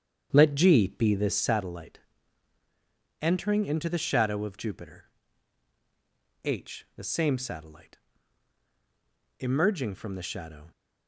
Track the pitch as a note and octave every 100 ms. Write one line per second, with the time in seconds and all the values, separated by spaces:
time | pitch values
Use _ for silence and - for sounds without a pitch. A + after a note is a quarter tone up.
0 | _ _ _ C#3 D3+ C#3+ F#3 C#3 F#2+ -
1 | A2 G2 G2+ - - A2 F#2 F2 F2 -
2 | _ _ _ _ _ _ _ _ _ _
3 | _ _ D#3 F3+ G#3 G#3 E3+ D#3 E3 E3
4 | - C3 G#2+ G#2 G#2 - A2+ F#2+ E2 F2
5 | _ _ _ _ _ _ _ _ _ _
6 | _ _ _ _ D3 G#2+ - - - -
7 | G2+ - D#3+ C3 - E2 D#2+ D2+ - -
8 | _ _ _ _ _ _ _ _ _ _
9 | _ _ _ _ B2+ C3+ F#3 F3+ A#2 F#2+
10 | G#2+ F#2+ F2+ F#2+ E2 D2+ D2+ _ _ _